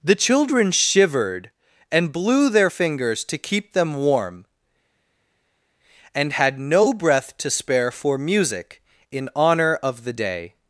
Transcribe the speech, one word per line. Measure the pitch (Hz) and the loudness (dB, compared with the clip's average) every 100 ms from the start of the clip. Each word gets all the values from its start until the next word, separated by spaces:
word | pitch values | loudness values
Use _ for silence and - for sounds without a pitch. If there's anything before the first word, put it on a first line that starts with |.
The | 147 | 2
children | 202 - 269 285 254 202 | 2 4 2 2 0 2
shivered | - - 196 190 139 98 92 92 _ _ _ _ | 0 2 2 2 2 -2 -6 -12 _ _ _ _
and | 160 170 | -2 -2
blew | 170 196 269 285 | -2 2 2 4
their | 214 190 | 4 2
fingers | - 170 143 123 110 | 0 -4 -2 -4 -4
to | - 151 | -6 -10
keep | - 202 - | -4 -4 -2
them | 190 165 143 | -2 -2 0
warm, | 143 135 92 90 104 _ _ _ _ _ _ _ _ _ _ _ _ _ _ _ - | 0 0 -2 -12 -20 _ _ _ _ _ _ _ _ _ _ _ _ _ _ _ -10
and | 139 147 | -4 -4
had | 143 135 135 | 2 0 0
no | 139 170 220 | 0 4 4
breath | 226 160 135 - - | 2 2 0 -2 -10
to | 143 | -6
spare | - - 127 120 | -6 0 0 0
for | - 147 135 | -2 -2 -2
music | 151 208 156 95 - - _ _ _ | 0 0 0 -4 -12 -20 _ _ _
in | 135 135 | -10 -6
honor | 143 160 165 160 | 0 2 2 0
of | 160 135 117 | 0 -4 -6
the | 120 | -10
day. | 117 104 90 85 _ | -4 -4 -4 -10 _